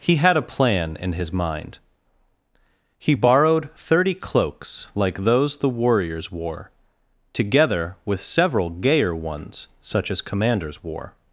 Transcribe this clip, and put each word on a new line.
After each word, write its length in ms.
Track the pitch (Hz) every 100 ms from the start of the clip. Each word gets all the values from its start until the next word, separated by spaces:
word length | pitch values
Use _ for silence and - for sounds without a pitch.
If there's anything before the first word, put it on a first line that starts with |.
He 120 | -
had 200 | 160 175
a 60 | 165
plan 560 | - - 131 95 82 78
in 140 | 92
his 180 | 85 82
mind. 460 | 90 85 78 - - _ _ _ _ _ _ _ _ _ _ _ _
He 160 | -
borrowed 580 | 131 120 135 156 160 143
thirty 400 | - - 165 185
cloaks 720 | 185 - 127 80 - - - -
like 300 | 104 98 92
those 320 | 98 123 147 -
the 120 | 139
warriors 640 | 120 120 110 85 82 -
wore, 400 | 85 82 78 - _ _ _ _ _ _
together 640 | - 104 131 151 92 85 -
with 160 | - 98
several 500 | - - 175 120 85
gayer 420 | 85 127 156 98
ones 540 | 82 80 76 - - - _
such 280 | - 104 -
as 120 | 95
commanders 640 | - 101 113 110 78 78
wore. 300 | 85 78 67 _ _